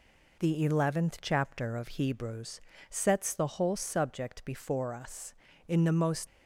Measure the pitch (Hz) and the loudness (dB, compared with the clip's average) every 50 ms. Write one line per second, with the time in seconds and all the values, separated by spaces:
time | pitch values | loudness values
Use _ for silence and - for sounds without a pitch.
0 | _ - _ - _ _ _ _ 175 160 156 151 156 151 156 151 143 143 147 165 | _ -20 _ -20 _ _ _ _ 0 2 2 2 2 2 4 4 4 4 2 2
1 | 170 165 - - - - 165 139 139 - - - 123 117 117 120 120 - - - | 0 0 -2 -4 -2 2 2 2 2 0 -2 -4 -4 -2 -2 -4 -6 -6 -2 -2
2 | 139 135 127 113 120 113 113 113 113 - - - - - - - - - - - | 0 0 0 -2 -4 -6 -6 -8 -10 -12 -14 -16 -18 -20 -20 -20 -18 -10 -6 0
3 | - 208 196 202 - - - - 160 143 - - 180 175 196 - - - - 175 | 2 4 2 2 0 -6 -2 -2 -2 -2 0 0 0 0 0 -2 -4 -2 0 0
4 | 151 131 - - 127 123 - - - - 131 - - - 143 131 127 123 120 120 | 0 0 -2 -8 -8 -8 -10 -12 -10 -10 -10 -8 -4 -2 -2 0 0 -4 -6 -8
5 | 123 - - - - - - - - - - - - - 170 170 165 165 160 165 | -12 -14 -14 -14 -14 -14 -16 -20 -20 -20 -20 -20 -4 2 4 4 6 6 6 4
6 | 165 165 160 - - - _ _ _ | 4 2 0 -2 -6 -12 _ _ _